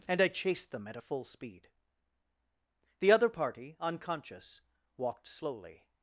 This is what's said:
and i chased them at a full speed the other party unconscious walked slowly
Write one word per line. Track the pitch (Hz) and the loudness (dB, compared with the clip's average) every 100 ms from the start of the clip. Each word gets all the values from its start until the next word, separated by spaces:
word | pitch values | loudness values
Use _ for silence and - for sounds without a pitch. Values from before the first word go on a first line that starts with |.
| - | 0
and | 180 | 4
i | 185 | 4
chased | - 120 117 - | 4 0 0 -2
them | 120 104 | -6 -10
at | |
a | 113 | -12
full | - 139 | -6 -6
speed | 120 - 127 90 - _ _ _ _ _ _ _ _ _ _ _ _ _ | -6 -10 -12 -14 -20 _ _ _ _ _ _ _ _ _ _ _ _ _
the | 190 | 6
other | 214 233 | 8 6
party | 196 135 117 131 160 | 2 -2 -2 -16 -6
unconscious | 165 170 - 160 - 92 - - _ _ _ - | -4 -4 -4 -4 -6 -12 -10 -12 _ _ _ -4
walked | 123 - - | -4 -4 -8
slowly | - 151 117 85 82 _ _ | -4 -4 -6 -12 -18 _ _